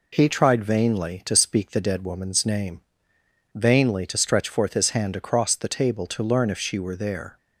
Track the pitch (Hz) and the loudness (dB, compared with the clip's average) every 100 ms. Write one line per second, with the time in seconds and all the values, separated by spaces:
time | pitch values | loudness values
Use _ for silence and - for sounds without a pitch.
0 | _ - 147 - 143 120 104 110 117 104 | _ 2 2 4 4 4 2 2 2 2
1 | 85 92 - 107 - 113 - 107 98 92 | -2 -8 0 0 2 0 0 -2 0 -2
2 | 92 90 95 92 110 104 98 85 _ _ | -4 -8 -4 -2 -2 -2 -4 -10 _ _
3 | _ _ _ _ _ 107 117 131 131 95 | _ _ _ _ _ 0 4 6 4 0
4 | 90 - - 107 - - 101 107 - 110 | -4 -4 0 0 0 -2 0 0 0 0
5 | 101 95 - 120 113 - - - 131 107 | -2 -6 -2 -2 0 -2 -4 -2 -2 -2
6 | 90 - 110 123 117 95 - 104 92 92 | -6 -4 0 2 0 -2 -4 -4 -6 -6
7 | 104 92 - _ _ _ | -6 -6 -10 _ _ _